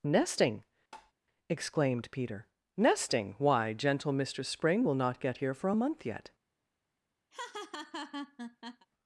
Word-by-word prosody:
"Nesting!" 150 - +3 0.8
exclaimed 135 -7 0
Peter. 115 -6 -7 0.3
"Nesting! 185 - +3
Why, 135 -6 +4
gentle 140 +5 +1
Mistress 135 -1 -2
Spring 175 +10 +3
will 145 - +3
not 125 -1 0
get 125 -3 -3
here 135 -1 -1
for 135 +8 -2
a 200 - +2
month 270 +8 0
yet!" - - -7
135 Hz, 105 wpm, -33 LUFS, 125-165 Hz, 0.8 s, Why